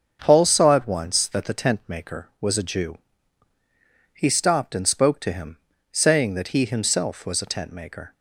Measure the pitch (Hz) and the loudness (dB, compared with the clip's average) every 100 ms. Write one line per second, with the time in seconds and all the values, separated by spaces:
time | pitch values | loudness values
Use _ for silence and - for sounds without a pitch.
0 | _ _ - 151 175 - 156 139 117 90 | _ _ 6 6 6 4 6 4 2 -6
1 | 82 - - 101 - 110 139 107 - 82 | -2 -4 -2 -4 -6 -2 -2 -2 -6 -10
2 | - 80 - _ 104 101 90 98 82 80 | -8 -12 -12 _ -4 -2 -4 -4 -6 -10
3 | _ _ _ _ _ _ _ _ _ _ | _ _ _ _ _ _ _ _ _ _
4 | _ _ 123 - 180 165 - 101 92 - | _ _ 0 2 2 0 -2 -4 -4 2
5 | 139 147 - 87 78 80 _ _ _ - | 2 2 -6 -6 -10 -16 _ _ _ 2
6 | 160 156 117 92 90 143 123 117 104 - | 4 4 0 -4 -2 -2 0 -2 -2 -2
7 | 151 - - 87 95 - 80 85 80 - | -4 -8 -8 -6 -6 -8 -8 -12 -14 -16
8 | 80 _ | -16 _